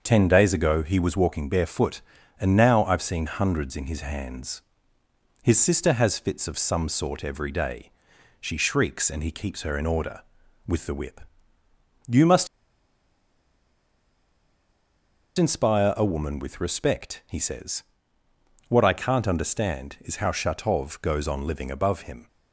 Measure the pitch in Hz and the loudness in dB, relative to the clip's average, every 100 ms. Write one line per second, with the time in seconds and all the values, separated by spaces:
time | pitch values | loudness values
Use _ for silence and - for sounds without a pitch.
0 | - 113 92 90 101 87 78 80 78 95 | 4 4 6 6 6 2 2 2 2 0
1 | 87 98 90 - 71 92 82 - 98 - | 2 2 0 0 -2 0 -2 0 -2 -2
2 | - - _ _ 95 98 120 113 92 90 | -20 -20 _ _ 2 6 6 4 2 0
3 | - 87 78 - 98 82 67 76 69 76 | 0 -4 -4 -2 0 0 -4 -8 -8 -8
4 | 69 73 65 64 64 - _ _ _ _ | -6 -8 -8 -12 -12 -14 _ _ _ _
5 | _ _ _ _ - 113 170 170 180 120 | _ _ _ _ 2 4 4 2 2 2
6 | 113 - - - - 76 - 87 78 - | 2 0 -6 -6 -8 -6 -2 -2 -2 -4
7 | 73 71 73 69 73 73 69 60 - _ | -6 -6 -8 -6 -6 -4 -4 -6 -16 _
8 | _ _ _ _ - 80 - 143 92 - | _ _ _ _ -10 -4 -2 0 0 -2
9 | - 78 80 - 104 - 80 71 78 82 | -4 -2 -6 -4 -8 -6 -4 -2 0 0
10 | 80 - _ _ _ _ - 85 - 71 | -2 -10 _ _ _ _ -4 -4 -4 -8
11 | 69 - - _ _ _ _ _ _ _ | -8 -12 -20 _ _ _ _ _ _ _
12 | - 120 165 180 - _ _ _ _ _ | 2 4 8 6 2 _ _ _ _ _
13 | _ _ _ _ _ _ _ _ _ _ | _ _ _ _ _ _ _ _ _ _
14 | _ _ _ _ _ _ _ _ _ _ | _ _ _ _ _ _ _ _ _ _
15 | _ _ _ - 165 - 117 104 101 - | _ _ _ 0 0 2 2 4 4 2
16 | 107 80 76 71 69 - 87 - 147 104 | 0 0 -4 -4 -8 -6 -6 -2 -2 -2
17 | - - _ 85 - 62 - - _ _ | -8 -16 _ -8 -6 -8 -10 -12 _ _
18 | _ _ _ _ _ _ _ 120 101 92 | _ _ _ _ _ _ _ 6 6 2
19 | - 131 101 85 78 - 104 69 69 - | 0 0 2 0 -2 -2 -2 -4 -10 -14
20 | - - 95 85 - 78 113 87 67 - | -12 -4 -2 -2 -4 -2 -2 -2 -2 -6
21 | 82 76 76 69 76 76 65 71 98 92 | -2 -2 -2 -4 -4 -4 -6 -2 0 -2
22 | - 62 - _ _ | -8 -16 -18 _ _